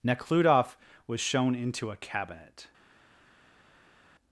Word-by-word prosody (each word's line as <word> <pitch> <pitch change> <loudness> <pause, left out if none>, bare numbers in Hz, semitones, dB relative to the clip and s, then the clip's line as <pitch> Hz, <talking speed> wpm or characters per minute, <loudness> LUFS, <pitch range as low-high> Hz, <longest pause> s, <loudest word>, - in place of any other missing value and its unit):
Nekhludoff 125 0 +3 0.3
was 115 0 -5
shown 130 0 +1
into 120 -2 -5
a - - -12
cabinet. 85 -10 -10
125 Hz, 85 wpm, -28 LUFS, 110-130 Hz, 0.3 s, Nekhludoff